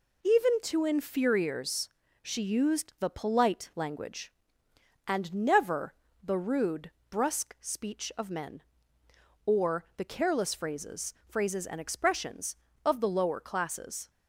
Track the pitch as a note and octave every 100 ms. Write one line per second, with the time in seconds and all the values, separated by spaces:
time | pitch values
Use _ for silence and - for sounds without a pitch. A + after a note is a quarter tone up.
0 | _ _ F#4 A#4 A#4+ A#4 - D#4+ D#4 D4+
1 | - C#4 B3+ G#3+ D#3+ B2+ C3 - - _
2 | _ _ - - G3 A3 D4 D#4 - _
3 | C#4 - G#3+ A3+ A#3+ - - - D#3 D3
4 | - - - _ _ _ _ _ _ _
5 | - F#3+ E3+ G3 A3+ G4+ G#3 D3+ - _
6 | _ _ F#3+ F#3+ F#3 C#4 G3 D#3 D#3+ _
7 | _ G3 C#4+ - - - - - G#3 -
8 | - - G3+ E3 D3 D#3 _ _ _ _
9 | _ _ _ _ - G#3+ F3 E3 _ -
10 | F#3 - F4 D4 F#3 - D#3+ D3 - -
11 | - - _ A3 G3+ F#3+ F3 D#3+ D#3+ -
12 | E4+ F#4 B2+ - - - _ _ D4+ B3+
13 | G#3+ F#3 F3+ D3+ - F#3+ E3+ - - -
14 | - _